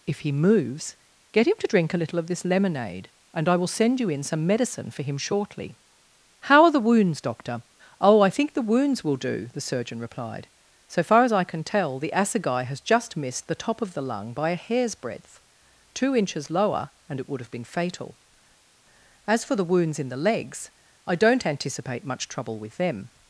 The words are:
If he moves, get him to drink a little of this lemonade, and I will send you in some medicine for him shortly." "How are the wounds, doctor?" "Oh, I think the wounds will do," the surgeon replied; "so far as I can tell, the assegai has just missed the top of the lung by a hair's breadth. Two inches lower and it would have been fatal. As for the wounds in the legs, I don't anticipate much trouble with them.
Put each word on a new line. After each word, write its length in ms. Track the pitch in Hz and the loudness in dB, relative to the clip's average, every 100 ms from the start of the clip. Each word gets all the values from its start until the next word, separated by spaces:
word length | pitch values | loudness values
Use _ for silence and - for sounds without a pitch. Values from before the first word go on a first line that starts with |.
| - | -6
If 140 | 147 | -6
he 100 | 156 | -4
moves, 640 | 139 175 220 117 143 - - _ _ _ | 2 4 4 2 -6 -12 -14 _ _ _
get 160 | 214 247 | 2 2
him 80 | 440 | 0
to 80 | |
drink 280 | - 190 160 | 2 2 2
a 40 | 175 | -2
little 220 | 160 175 | -2 -4
of 80 | 165 | -4
this 180 | 175 | -4
lemonade, 640 | 180 180 196 143 110 90 - _ _ | 0 2 2 -2 -6 -10 -14 _ _
and 160 | 170 160 | -2 2
I 80 | 175 | 2
will 100 | 180 | 0
send 320 | - 226 254 | 0 2 2
you 100 | 220 | -2
in 140 | 139 | -2
some 240 | 139 160 165 | -4 -2 0
medicine 440 | 220 247 - - | 2 0 -4 -10
for 120 | - | -8
him 140 | 135 139 | -6 -6
shortly." 580 | - 202 208 - 92 - _ _ _ _ _ _ | -2 -2 -4 -8 -12 -14 _ _ _ _ _ _
"How 200 | - 285 | 4 8
are 80 | 339 | 8
the 80 | 294 | 6
wounds, 400 | 220 233 190 147 | 4 6 4 0
doctor?" 440 | 131 113 - 120 - _ - _ | -4 -6 -8 -8 -10 _ -20 _
"Oh, 220 | 190 214 | 6 8
I 80 | 190 | 6
think 240 | - 294 | 4 -2
the 80 | - | -2
wounds 420 | 220 240 285 262 | 2 2 2 0
will 140 | 156 135 | -2 -2
do," 320 | 127 113 120 | -2 -4 -6
the 80 | 143 | -10
surgeon 400 | - 127 120 117 | -4 -4 -4 -8
replied; 480 | 117 - 113 107 120 _ _ _ _ | -10 -10 -10 -10 -14 _ _ _ _
"so 160 | - | -2
far 220 | 165 220 | 6 6
as 80 | 254 | 6
I 100 | 208 | 2
can 220 | 180 165 | 0 -6
tell, 340 | 156 208 160 131 | -2 -2 -2 -4
the 140 | 151 | -2
assegai 500 | 180 202 226 165 127 | -2 0 -2 -2 -2
has 160 | 127 139 | -4 -8
just 380 | - 226 - 156 | 0 0 0 -8
missed 320 | 131 - - | -6 -8 -8
the 100 | 160 | -6
top 220 | - 226 | -4 -4
of 120 | 202 | -6
the 80 | 160 | -6
lung 320 | 135 107 107 | -6 -6 -8
by 180 | 120 156 | -4 -4
a 40 | |
hair's 400 | 170 - 240 247 | -4 -4 -2 -2
breadth. 460 | - 120 - - - _ _ _ _ _ | -6 -10 -12 -16 -20 _ _ _ _ _
Two 220 | - 262 | -2 0
inches 340 | 254 190 160 143 | 2 0 -4 -4
lower 420 | 165 208 143 - _ - | 0 0 0 -6 _ -10
and 100 | 131 | -10
it 80 | 131 | -6
would 140 | 139 | -8
have 100 | 120 | -8
been 140 | 120 | -12
fatal. 500 | 117 - 175 - - - _ _ _ _ _ _ _ _ _ _ - | -8 -4 -4 -6 -14 -14 _ _ _ _ _ _ _ _ _ _ -2
As 160 | 226 | -2
for 140 | - 196 | 0 -2
the 80 | |
wounds 340 | 170 180 165 151 | 2 2 2 -2
in 80 | 131 | -6
the 100 | 127 | -2
legs, 540 | 180 208 117 - - _ _ _ | 0 -2 -6 -14 -18 _ _ _
I 120 | - 175 | -4 2
don't 280 | 220 254 | 4 4
anticipate 600 | 175 139 139 - 135 120 | 0 -4 -6 -8 -8 -8
much 240 | 143 127 - | -6 -8 -8
trouble 280 | - 113 110 | -8 -8 -8
with 200 | 107 - | -10 -4
them. 340 | 180 110 113 _ | -4 -4 -10 _